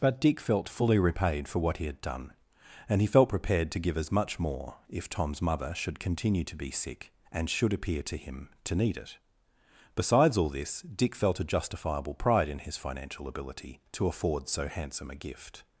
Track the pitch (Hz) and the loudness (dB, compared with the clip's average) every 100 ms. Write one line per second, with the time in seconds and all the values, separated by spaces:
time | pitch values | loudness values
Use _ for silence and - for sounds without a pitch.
0 | 135 131 151 147 - 104 - - 120 107 | 2 4 2 2 2 2 0 0 6 6
1 | 90 - 92 73 71 90 82 - 78 67 | 6 4 2 0 -2 0 0 0 -4 -6
2 | - 65 64 - _ _ - - - 101 | -6 -6 -10 -16 _ _ -20 -20 0 2
3 | 104 135 131 98 - 92 80 95 85 80 | 6 6 6 2 2 2 2 0 0 0
4 | 76 101 104 - 80 65 64 - - 87 | 0 0 0 -2 -4 -4 -8 -14 -10 -8
5 | - - 78 73 85 78 67 82 - 76 | -6 -4 -4 0 -2 0 -4 -4 -6 -4
6 | 92 85 110 95 80 76 69 - - - | -4 0 0 0 -2 -6 -8 -6 -8 -10
7 | - _ _ - 82 - 110 101 - 76 | -16 _ _ -4 -2 0 0 0 -2 -4
8 | - 76 - 67 69 _ - 87 113 - | -4 -8 -8 -12 -12 _ -2 0 0 -2
9 | - - _ _ _ _ _ _ - - | -10 -18 _ _ _ _ _ _ -6 -2
10 | - 120 156 107 80 69 71 - 175 98 | 4 6 8 6 2 0 -6 -10 -10 0
11 | 120 - 101 90 80 87 - - - 73 | 0 2 2 2 0 0 -2 -6 -2 -2
12 | 71 71 123 110 73 71 76 - 71 65 | -4 -2 4 4 2 -4 -8 -8 -8 -8
13 | 65 - 67 65 67 - - 65 _ - | -10 -10 -8 -8 -8 -10 -14 -16 _ -2
14 | 90 - 90 73 67 - 71 - 73 - | 0 2 0 0 -2 -4 -4 -4 -6 -8
15 | 67 71 73 - - - - _ | -10 -10 -10 -12 -16 -20 -20 _